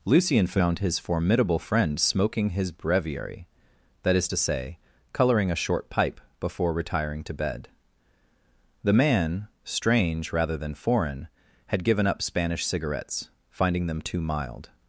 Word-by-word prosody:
Lucien 145 - +5
found 85 -2 +1
his 90 -4 +1
formidable 85 +2 +2
friend 75 -1 +1
smoking 105 +2 +2
his 95 0 -2
breviary 85 -2 -3 0.6
that 95 - +4
is 90 0 +3
to - - -4
say, 65 +6 -1 0.3
coloring 115 -7 +3
a 85 - -1
short - - -1
pipe - - 0 0.2
before 85 -2 -1
retiring 75 -2 -3
to - - -8
bed. - - -5 1.2
The 100 - +4
man, 105 - +3 0.2
strange 85 -9 +1
rather 80 -1 0
than 75 0 -6
foreign, 75 - -1 0.4
had 90 - -2
given 105 -3 +3
up 100 - 0
Spanish 85 -1 -1
cigarettes, 80 -5 -3 0.2
finding 90 -1 0
them 80 -1 -4
too 90 - -4
mild. 75 -5 -5
85 Hz, 140 wpm, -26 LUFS, 80-100 Hz, 1.2 s, Lucien